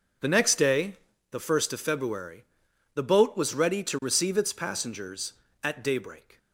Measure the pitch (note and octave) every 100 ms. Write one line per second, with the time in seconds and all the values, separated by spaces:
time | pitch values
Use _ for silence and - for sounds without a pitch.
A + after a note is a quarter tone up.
0 | _ _ C#3 G3 A3+ - C#3+ C3+ F#3+ F#3+
1 | _ _ _ B2 - D#3 - B2 - D3+
2 | B2+ G2+ F2 E2 _ _ _ _ _ -
3 | C3 G3 A#3 G3 D3+ B2+ E3+ G3 F#3 C#3
4 | B2+ - F#3 F#3+ G#3 - F3 F#3+ A#2+ G2+
5 | F#2+ F#2+ - _ _ _ D3 D3 C3+ B2+
6 | G2 D#2+ _ - _